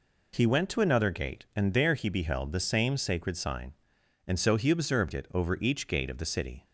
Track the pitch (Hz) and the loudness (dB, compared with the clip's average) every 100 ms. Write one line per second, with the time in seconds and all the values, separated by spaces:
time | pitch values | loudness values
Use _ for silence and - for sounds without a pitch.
0 | _ _ _ - 117 135 185 - 196 123 | _ _ _ 2 4 4 0 0 4 4
1 | 104 85 67 - - - 98 98 156 151 | 4 0 -6 -6 -8 0 2 4 2 2
2 | 107 90 80 65 67 87 - 110 120 139 | 0 -2 -2 -2 -2 -4 0 0 0 -2
3 | - 87 - 87 - 64 65 - _ _ | -2 -2 -2 -4 -6 -6 -10 -16 _ _
4 | _ _ - 90 113 110 131 165 147 131 | _ _ -4 0 2 2 2 0 0 0
5 | 85 76 - 90 87 90 117 139 - 76 | 0 -4 -4 -2 0 0 0 -2 -2 -4
6 | 65 64 - - 65 65 _ | -4 -6 -6 -4 -6 -10 _